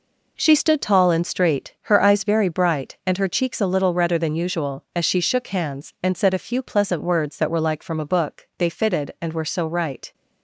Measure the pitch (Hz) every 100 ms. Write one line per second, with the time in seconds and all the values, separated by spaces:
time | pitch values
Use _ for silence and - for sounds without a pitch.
0 | _ _ _ - - 302 - 311 - 196
1 | 180 165 170 - 175 143 - _ - 214
2 | 202 202 - 220 190 165 180 151 - -
3 | - 185 190 - 254 - 190 185 185 175
4 | 175 170 156 160 175 175 143 135 _ 175
5 | 165 180 - - - 190 156 139 - _
6 | 185 185 196 180 - 247 - 208 202 165
7 | 170 170 151 - 156 165 160 156 - 160
8 | 147 180 156 - _ _ 170 - 220 170
9 | 143 - 170 160 156 - 160 175 160 -
10 | - _ _ _